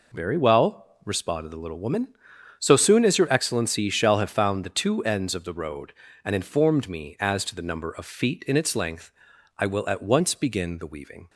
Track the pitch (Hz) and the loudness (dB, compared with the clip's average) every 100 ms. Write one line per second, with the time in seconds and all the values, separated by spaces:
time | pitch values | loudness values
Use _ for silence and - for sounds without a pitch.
0 | _ - 85 160 123 113 175 - - _ | _ -8 -4 2 6 6 4 0 -20 _
1 | - - - 82 80 80 82 82 107 196 | -8 -6 -4 -6 -8 -10 -10 -6 -4 -4
2 | 262 _ - - - _ - 139 - 220 | -4 _ -20 -20 -20 _ 6 6 8 6
3 | 226 175 165 131 - 120 113 - 101 - | 6 4 2 2 0 -2 -2 -2 -2 2
4 | 110 104 101 - 101 98 90 - 196 214 | 4 4 2 0 0 -2 -4 -4 -2 -2
5 | 110 104 95 92 87 85 78 71 - _ | -2 -2 -4 -6 -8 -8 -8 -10 -14 _
6 | - - 101 101 92 143 156 156 95 82 | -20 -12 -4 -4 -2 2 2 2 -2 -10
7 | 73 - 101 98 - - 85 82 80 - | -12 -2 -2 0 -4 -8 -6 -6 -8 -10
8 | - - 123 - - 139 160 117 85 82 | -16 -4 -4 -4 -2 -2 0 -4 -4 -8
9 | - _ _ _ _ - 101 101 101 98 | -16 _ _ _ _ -4 -2 -2 -2 -4
10 | 98 135 175 - 139 104 87 85 82 76 | 2 2 2 -2 -4 -2 -4 -6 -10 -14
11 | 69 85 87 | -16 -18 -20